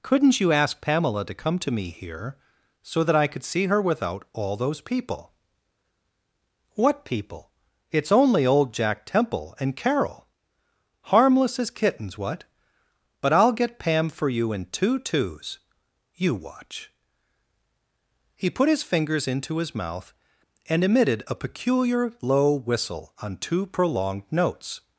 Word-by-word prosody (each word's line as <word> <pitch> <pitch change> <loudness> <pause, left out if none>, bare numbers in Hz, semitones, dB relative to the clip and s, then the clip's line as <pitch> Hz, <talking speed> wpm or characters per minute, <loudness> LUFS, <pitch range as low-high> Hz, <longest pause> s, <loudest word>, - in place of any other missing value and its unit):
"Couldn't 265 -1 +5
you 180 -4 +3
ask 150 -1 +2
Pamela 150 -10 0
to - - -9
come 165 +3 -2
to 160 -6 -3
me 100 -7 -3
here, 90 +10 -11 0.4
so 165 - -1
that 165 -1 +3
I 150 -1 +5
could 140 -3 -11
see 180 +8 -1
her 205 +2 +3
without 100 - -3
all 100 -2 -4
those 145 +5 -3
people?" 250 - -6 1.4
"What 285 +6 +1
people? 105 -4 -8 0.4
It's 155 +1 -1
only 245 - +6
old 135 -1 +4
Jack 105 -1 -2
Temple, 190 - -1
and 135 -1 -2
Carol. 275 - -1 0.8
Harmless 260 +3 +5
as 240 -3 -1
kittens, 110 - -2
what? 100 -2 -6 0.8
But 140 - +2
I'll 225 +5 +7
get 240 0 -2
Pam 160 -1 +1
for 150 -2 -2
you 115 -3 -1
in 95 -3 -6
two 245 +8 0
twos. - - -4 0.5
You - - 0
watch." 430 -1 -13 1.4
He 185 - -1
put 265 - +2
his 300 -1 +2
fingers 155 -4 0
into 135 +5 -3
his 165 -2 -4
mouth 85 +1 -7 0.6
and 165 +3 +2
emitted 230 +5 +3
a - - -4
peculiar 245 -2 -1
low 140 +3 +3
whistle 120 -4 -4
on 100 -3 -8
two 180 +4 -2
prolonged 100 - -1
notes. 175 +1 -2
160 Hz, 145 wpm, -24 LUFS, -, 1.4 s, I'll